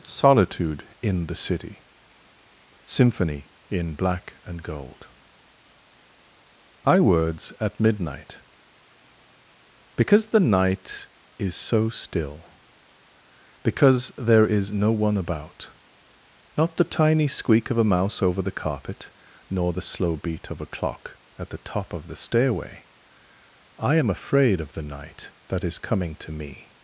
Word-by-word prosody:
SOLITUDE 95 - +3 0.2
IN 90 -5 -1
THE - - -6
CITY - - -4 1.0
(Symphony 90 - +2 0.2
in 85 -2 -3
Black 90 +3 -3
and 85 -2 -11
Gold) 70 -5 -11 1.8
I - - +6
WORDS 80 -1 +2
AT 105 -1 -3
MIDNIGHT 105 -10 -1 1.6
Because 215 +1 +5
the 220 0 +4
night 95 - +1 0.3
is 95 -3 -3
so 110 -1 +1
still, 80 -8 -5 1.2
Because 130 -2 +4
there 110 -4 +6
is 105 -1 0
no 105 +2 +2
one 105 -1 +1
about, 85 -4 -6 0.9
Not 160 +1 +1
the 175 - +4
tiny 155 -2 +3
squeak 115 -4 +2
of 120 - -1
a 115 - +5
mouse 100 0 +1
over 95 +1 +2
the 95 0 -4
carpet, 75 -3 -7 0.4
Nor 90 -2 -1
the 90 - -5
slow 85 -2 -2
beat 80 +1 -7
of - - -8
a - - -8
clock - - -7 0.2
at - - -9
the - - -10
top - - -6
of - - -8
the - - -11
stairway, 120 0 -1 0.9
I 150 - +1
am 140 -10 +3
afraid 115 -2 +2
of 75 - -11
the 80 - -7
night 70 -1 -12 0.2
that 95 0 -3
is 85 -1 -1
coming 90 -8 -3
to 75 - -10
me. 75 -3 -12
95 Hz, 130 wpm, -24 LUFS, 85-115 Hz, 1.8 s, I